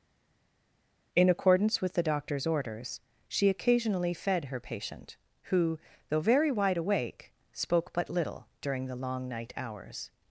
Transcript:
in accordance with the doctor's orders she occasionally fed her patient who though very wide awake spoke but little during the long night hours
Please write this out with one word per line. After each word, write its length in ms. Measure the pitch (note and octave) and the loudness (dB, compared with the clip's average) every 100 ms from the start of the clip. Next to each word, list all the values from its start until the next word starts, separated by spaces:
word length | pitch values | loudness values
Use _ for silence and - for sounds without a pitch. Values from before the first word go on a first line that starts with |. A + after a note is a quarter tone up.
| _ _ _ _ _ _ _ _ _ _ _ | _ _ _ _ _ _ _ _ _ _ _
in 140 | - F3+ | 4 4
accordance 540 | F3 F#3+ F#3 G#3+ - | 4 4 6 4 0
with 100 | F3+ | -2
the 120 | - | 0
doctor's 420 | D#3 D3 - C#3+ D#3+ | 0 -2 -2 -4 0
orders 560 | D#3 B2+ A2 - - _ _ _ | -2 -2 -8 -10 -14 _ _ _
she 220 | - G3 | 2 2
occasionally 640 | F#3+ - A#3+ A3 F#3+ F3 | 2 2 2 2 0 0
fed 320 | E3+ - F#3 C3+ | -2 0 -2 -2
her 160 | B2+ | -8
patient 560 | - G#2 - - - - _ _ | -6 -8 -8 -12 -14 -20 _ _
who 340 | - F#3 E3 D#3+ - - _ | 0 2 2 -2 -10 -20 _
though 140 | D#3 | 0
very 280 | E3+ C4 D#4 | 4 4 4
wide 280 | A3+ G3 F3+ | 2 0 0
awake 540 | E3 F#3 A#2+ - - _ _ | 0 0 -2 -8 -20 _ _
spoke 400 | - - E3+ E3+ | -12 0 0 2
but 180 | - - | -4 -2
little 360 | F3 C3 - - _ | -2 -2 -6 -14 _
during 240 | C#3+ C3 C3 | -4 -4 -4
the 100 | B2+ | -4
long 320 | C3 C3 B2+ | -4 -4 -4
night 240 | A#2 A#2 - | -6 -8 -8
hours 540 | B2 G#2+ - - - _ _ | -8 -10 -12 -12 -14 _ _